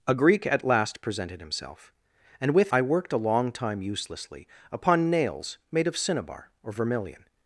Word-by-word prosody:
"A 130 - +4
Greek 175 +10 +5
at 140 - +1
last 115 -4 +2
presented 90 -5 -6
himself; 75 -3 -9 0.5
and 140 +2 +1
with 195 +1 +5
I 130 - +5
worked 165 +8 0
a - - +3
long 115 +3 +1
time 110 -4 -5
uselessly 100 0 -8 0.2
upon 170 -2 +3
nails 165 -3 -1
made 165 +1 +1
of 170 - -2
cinnabar - - -3
or 110 - -9
vermilion. 115 -4 -4
125 Hz, 170 wpm, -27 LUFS, 110-165 Hz, 0.5 s, Greek